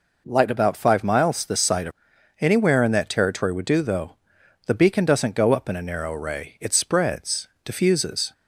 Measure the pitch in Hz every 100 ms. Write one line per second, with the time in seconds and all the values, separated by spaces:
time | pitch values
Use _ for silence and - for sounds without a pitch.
0 | _ _ - 120 127 117 107 - - 107
1 | 101 113 170 - - 95 - 90 85 -
2 | _ _ _ _ 156 220 208 131 117 107
3 | - - 95 95 95 90 92 156 139 92
4 | 82 _ _ _ _ _ - 110 180 208
5 | 170 143 117 98 110 127 - 90 87 85
6 | 82 78 76 73 - _ - - - 170
7 | 156 69 - - - _ - - 185 175
8 | - - - _